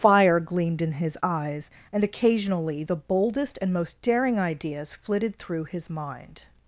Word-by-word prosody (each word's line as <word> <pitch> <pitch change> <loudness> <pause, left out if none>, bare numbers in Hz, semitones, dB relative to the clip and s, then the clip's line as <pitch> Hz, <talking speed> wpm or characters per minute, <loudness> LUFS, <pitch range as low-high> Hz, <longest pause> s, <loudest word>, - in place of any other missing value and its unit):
Fire 200 -5 +8
gleamed 170 0 -1
in 160 -1 0
his 160 +1 -3
eyes, 150 -3 -2 0.2
and 205 0 +2
occasionally 195 -8 +1
the 170 +4 -1
boldest 205 - 0
and 190 -1 0
most 170 -2 -3
daring 240 -1 +3
ideas 155 -4 -3
flitted 210 +1 -2
through 165 -3 -5
his 170 +1 -9
mind. 150 -5 -9
175 Hz, 155 wpm, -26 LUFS, 160-205 Hz, 0.2 s, Fire